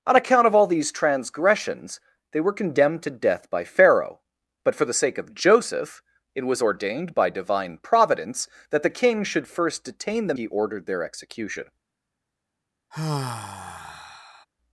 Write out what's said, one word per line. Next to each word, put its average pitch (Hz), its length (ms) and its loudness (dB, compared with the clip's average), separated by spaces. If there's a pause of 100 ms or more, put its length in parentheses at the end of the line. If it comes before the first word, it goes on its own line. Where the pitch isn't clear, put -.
On 254 80 4
account 254 320 6
of 208 80 4
all 208 100 8
these 165 260 -2
transgressions 139 1080 -2 (320)
they 151 80 -2
were 185 140 -2
condemned 160 500 0
to 143 80 -8
death 110 400 -2
by 90 120 -4
Pharaoh, 139 560 4 (440)
but 131 100 0
for - 100 -2
the 120 120 -2
sake 131 240 0
of 98 160 -14
Joseph - 680 2 (320)
it 135 80 -6
was 127 180 -2
ordained 110 540 -2
by 95 160 2
Divine 92 480 -4
providence 139 720 0 (240)
that 151 100 0
the 160 80 0
king 226 340 0
should 165 240 -4
first - 360 -4
detain 214 420 -6
them 147 140 -2
he 120 160 -6
ordered 101 360 -4
their 92 180 -4
execution. - 680 -12 (3000)